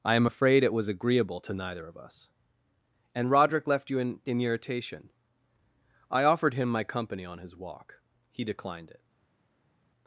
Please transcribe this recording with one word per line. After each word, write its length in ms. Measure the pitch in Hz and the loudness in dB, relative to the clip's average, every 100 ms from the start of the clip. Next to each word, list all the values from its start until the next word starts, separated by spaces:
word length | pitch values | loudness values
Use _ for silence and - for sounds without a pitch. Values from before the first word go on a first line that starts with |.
"I 120 | 107 | 4
am 100 | 117 | 4
afraid 400 | 120 - 131 135 | 4 4 4 6
it 80 | 123 | 4
was 160 | 113 104 | 0 -2
agreeable 520 | 92 120 123 98 90 | -2 2 2 0 -4
to 100 | - | -8
neither 340 | 95 92 87 80 | -8 -6 -10 -14
of 120 | 82 | -16
us." 320 | 64 - - _ _ _ _ _ _ _ _ | -20 -20 -20 _ _ _ _ _ _ _ _
"And 160 | 123 123 | -4 2
Roderick 380 | 139 151 156 143 | 4 4 2 -2
left 220 | 139 - | -2 -2
you 80 | 131 | -4
in 240 | 123 101 | -2 -6
in 160 | - 120 | -4 -2
irritation?" 720 | 120 117 - 123 - 78 - _ _ _ _ _ _ _ _ _ _ | 0 -2 -4 -8 -8 -16 -18 _ _ _ _ _ _ _ _ _ _
"I 140 | 131 | 2
offered 300 | 147 165 147 | 4 4 2
him 160 | 123 123 | 0 0
my 140 | 117 | 0
company 420 | 107 123 113 95 90 | -2 -4 -4 -8 -10
on 120 | 85 | -14
his 160 | 90 | -16
walk. 460 | 85 90 71 - - _ _ _ | -14 -14 -14 -20 -20 _ _ _
He 140 | - 110 | -8 -8
declined 440 | 101 98 85 80 | -6 -10 -12 -16
it." 120 | - _ _ _ _ _ _ _ _ _ _ | -20 _ _ _ _ _ _ _ _ _ _